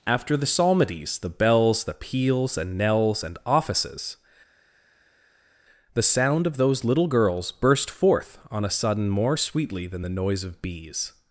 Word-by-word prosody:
After 120 +5 +1
the 145 -1 -2
psalmodies, 140 - +2
the 90 - -7
bells, 115 +4 +3
the - - -7
peals, 130 0 -2
and 90 +3 -5
knells 110 +1 +1
and 85 +2 -10
offices, - - -1 1.8
the - - +1
sound 145 +7 +3
of 150 -5 -6
those 130 -1 +2
little 140 +9 +2
girls 90 - +1
burst 140 +7 +2
forth 190 +1 +1
on 105 -2 -5
a - - -3
sudden 105 -1 0
more 115 +10 0
sweetly 140 - -3
than 90 0 -9
the 90 - -7
noise 95 +1 -3
of 90 -2 -12
bees. 80 -4 -7
110 Hz, 155 wpm, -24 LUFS, 95-130 Hz, 1.8 s, bells